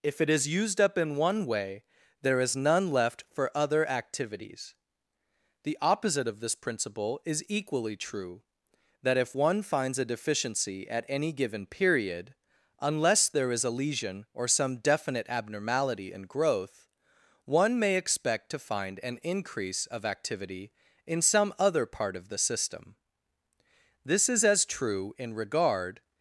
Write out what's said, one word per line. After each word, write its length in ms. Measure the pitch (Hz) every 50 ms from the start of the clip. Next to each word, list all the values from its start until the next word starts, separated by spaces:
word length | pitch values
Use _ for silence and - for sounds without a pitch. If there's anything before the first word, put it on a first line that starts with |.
| -
If 160 | 147 143 -
it 100 | 160 147
is 180 | 156 147 131
used 340 | 147 160 190 220 220 190 -
up 160 | 202 196 196
in 180 | - 165 156 147
one 300 | 143 156 175 208 220 190
way 380 | 123 113 104 98 98 98 - _ _ _ _ _ _ _ _ -
there 160 | 135 131 127
is 160 | 127 123 -
none 360 | 135 135 147 165 185 196 175
left 320 | 143 127 117 120 - - - _
for 240 | _ - 135 - -
other 300 | 147 147 139 151 156 156 156
activities. 840 | 135 123 - _ - - 131 107 104 95 110 101 - - - - _ _ _ _ _ _ _ _ _ _ _ _ _ _ _ _ _ _ _
The 140 | 147 151 -
opposite 460 | 139 160 196 - - 208 143 143 123
of 120 | 117 104 104
this 140 | 117 113 -
principle 680 | _ - 127 113 107 - 110 104 110 104 107 131 - _
is 180 | 165 156 156 - -
equally 460 | 208 214 202 - 147 127 113 110 107
true, 480 | 101 - - - 104 95 90 90 110 _ _ _ _ _ _ _ _ _ _ _ _
that 160 | - 127 127
if 180 | 127 123 -
one 300 | - 135 143 160 190 214
finds 380 | 202 - - 139 131 131 131 135
a 40 | 123
deficiency 840 | 117 120 - - 156 147 - - 123 107 - - 104 95 95 98 -
at 160 | 113 117 117
any 240 | - 139 139 151 165
given 340 | 151 135 135 110 104 104 98
period, 680 | _ - - 196 185 170 131 104 92 85 87 92 123 - _ _ _ _ _ _ _ _ _
unless 480 | - 147 156 151 156 170 214 220 - -
there 240 | - 147 131 123
is 100 | 120 113
a 80 | 117 123
lesion 560 | 117 127 139 151 143 120 117 98 92 98 107 _ _
or 140 | - 120 123
some 300 | - - 143 131 131 120
definite 480 | - 147 147 156 - - 131 117 107 -
abnormality 840 | 120 120 107 107 107 104 104 113 123 131 139 135 117 98 95 95
in 100 | - 98
growth, 680 | 98 90 - 135 160 156 123 98 92 95 _ - _ _ _ _ _ _ _ _ _ _ _ _ _
one 340 | - 139 165 190 226 247 240
may 160 | 214 202 190
expect 560 | 185 180 - - - - 123 113 107 _ _
to 80 | - 143
find 400 | - - 107 101 98 95 95 98
an 220 | - 123 123 113
increase 640 | - 165 185 196 185 - - 113 98 92 92 - -
of 180 | - 120 113 101
activity 680 | 107 98 _ - - 117 95 98 92 95 92 98 107 _ _ _ _ _ _ _
in 160 | - 165 170
some 320 | 165 - - 208 208 202 -
other 300 | - 190 202 165 156 117
part 300 | - - - 107 98 92
of 140 | 92 90 101
the 80 | 104 98
system. 580 | - - 120 - - - - - - - 107 _ _ _ _ _ _ _ _ _ _ _ _ _ _ _ _ _ _ _ _ _ _
This 240 | 127 165 208 - -
is 140 | 247 220
as 220 | 214 208 208 196 -
true 500 | - - - 139 113 101 95 95 104 - -
in 160 | 127 117 110
regard 680 | 110 110 101 127 156 175 147 107 92 90 90 107 - _ _ _ _